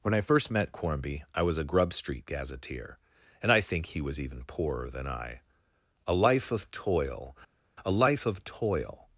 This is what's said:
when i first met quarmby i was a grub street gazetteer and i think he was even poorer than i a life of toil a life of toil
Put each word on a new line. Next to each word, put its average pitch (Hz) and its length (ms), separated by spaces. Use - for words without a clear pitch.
when 107 120
i 104 60
first 151 280
met 107 220
quarmby 71 500
i 82 80
was 82 160
a 78 40
grub 87 300
street 65 320
gazetteer 67 720
and 110 80
i 110 100
think 85 360
he 82 40
was 69 180
even 65 260
poorer 64 440
than 64 160
i 60 360
a 87 80
life 120 360
of 113 200
toil 67 680
a 95 60
life 127 340
of 101 180
toil - 760